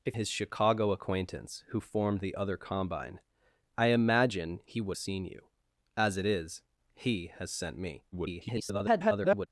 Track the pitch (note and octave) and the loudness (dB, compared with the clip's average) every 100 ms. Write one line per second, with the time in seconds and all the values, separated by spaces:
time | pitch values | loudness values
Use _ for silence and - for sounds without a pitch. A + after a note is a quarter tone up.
0 | - A2+ G#2+ - G#2 - G#2+ A2 G#2 F#2+ | -4 -2 -4 -2 -6 4 4 6 2 2
1 | - F#2+ F#2 C#2+ A1 - - A#2 - G#2+ | 0 0 0 -6 -10 -16 -4 -4 -2 0
2 | G#2 G2+ F#2+ - G2 F2+ - G2 F#2 D#2+ | 2 0 -2 -4 -4 -4 -4 -2 -2 -4
3 | B1+ F#2 _ _ _ _ _ - A#2 A#2+ | -6 -12 _ _ _ _ _ 2 4 6
4 | A2+ A#2 B2+ G2 E2 F2+ _ A#2 G2 F2+ | 6 6 4 0 -4 -8 _ -6 -4 -6
5 | - F#2+ F#2 - _ _ _ _ _ - | -4 -4 -6 -10 _ _ _ _ _ 0
6 | G#2+ F#2+ G2 G2 D#2+ - _ _ _ - | 2 2 0 0 -2 -14 _ _ _ -4
7 | B2+ G2+ E2+ - F2+ - E2+ C2 F2+ C#2+ | -2 -2 -4 -10 -8 -6 -6 -6 -8 -8
8 | _ F2 E2+ F2 - A#2 - G2+ G2+ G#3+ | _ -6 -6 -6 -6 -6 -4 -2 2 4
9 | G3+ G#2 G#2 G3+ F#3 | 4 4 2 2 2